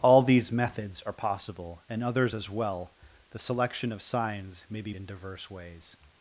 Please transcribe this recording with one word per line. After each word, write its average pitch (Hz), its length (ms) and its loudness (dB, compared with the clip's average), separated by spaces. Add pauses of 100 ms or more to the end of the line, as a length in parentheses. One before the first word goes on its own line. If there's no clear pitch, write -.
All 127 200 10
these 123 280 6
methods 113 540 -4
are 104 80 -6
possible, 92 760 -6
and 117 160 -4
others 123 320 2
as 101 140 -6
well: 98 460 -4 (380)
the 113 60 -12
selection 120 540 -2
of 104 100 -10
signs 104 680 -4
may 107 100 -8
be 104 160 -8
in 95 100 -12
diverse 95 460 -12
ways. 87 460 -14 (240)